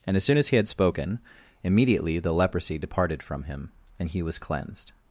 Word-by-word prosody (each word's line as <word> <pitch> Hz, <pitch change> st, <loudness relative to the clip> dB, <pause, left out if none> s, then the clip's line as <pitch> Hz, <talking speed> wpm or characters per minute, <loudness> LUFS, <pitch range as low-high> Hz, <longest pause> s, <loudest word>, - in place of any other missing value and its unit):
And 95 Hz, 0 st, +1 dB
as 95 Hz, -, +4 dB
soon 140 Hz, +5 st, +7 dB
as 145 Hz, -1 st, +5 dB
he 135 Hz, -, +3 dB
had 105 Hz, -3 st, +4 dB
spoken, 95 Hz, +2 st, 0 dB, 0.4 s
immediately 95 Hz, -4 st, +3 dB
the 85 Hz, -1 st, -2 dB
leprosy 90 Hz, -2 st, 0 dB
departed -, -, -2 dB
from 70 Hz, -1 st, -9 dB
him, 70 Hz, 0 st, -11 dB, 0.3 s
and 85 Hz, -, -4 dB
he 90 Hz, +3 st, -4 dB
was 80 Hz, -1 st, -3 dB
cleansed. -, -, -7 dB
90 Hz, 200 wpm, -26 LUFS, 80-105 Hz, 0.4 s, soon